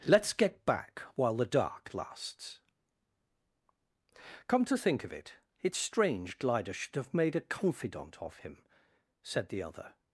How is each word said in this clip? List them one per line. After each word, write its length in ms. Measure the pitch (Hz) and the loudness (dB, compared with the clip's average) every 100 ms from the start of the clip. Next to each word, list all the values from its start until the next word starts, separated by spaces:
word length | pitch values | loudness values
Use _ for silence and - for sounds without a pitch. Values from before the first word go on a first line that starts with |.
| - | 6
Let's 260 | 202 208 | 6 6
get 320 | - 196 - | 2 0 2
back 340 | - 110 - - - | 0 0 -4 -14 -10
while 200 | - 123 | 0 2
the 100 | 113 | 2
dark 480 | 117 139 92 - - | 2 2 2 -4 -8
lasts." 680 | 98 - - - - - - _ _ _ _ _ _ _ _ _ _ _ _ _ _ _ - - - - | -8 -8 -10 -12 -12 -16 -16 _ _ _ _ _ _ _ _ _ _ _ _ _ _ _ -20 -20 -14 2
"Come 180 | 254 | 2
to 120 | 240 262 | 4 2
think 260 | 196 131 | 4 2
of 100 | 92 | -2
it, 220 | 73 - - _ _ | -12 -14 -20 _ _
it's 160 | 185 - | -2 -2
strange 640 | - - 202 101 90 - | -2 2 2 2 -4 -2
Glider 340 | 131 117 98 | 0 0 -2
should 220 | - - 143 | -8 -6 -6
have 180 | 127 | -2
made 220 | 170 160 160 | 2 2 0
a 60 | |
confidant 800 | - - 185 - - 143 85 - | -4 0 0 0 -6 -6 -12 -10
of 160 | 80 - | -12 -10
him," 280 | 80 - _ _ _ _ _ _ | -16 -16 _ _ _ _ _ _
said 280 | - - 95 | -4 -4 -2
the 120 | 101 | -6
other. 340 | 82 - - _ _ | -6 -10 -16 _ _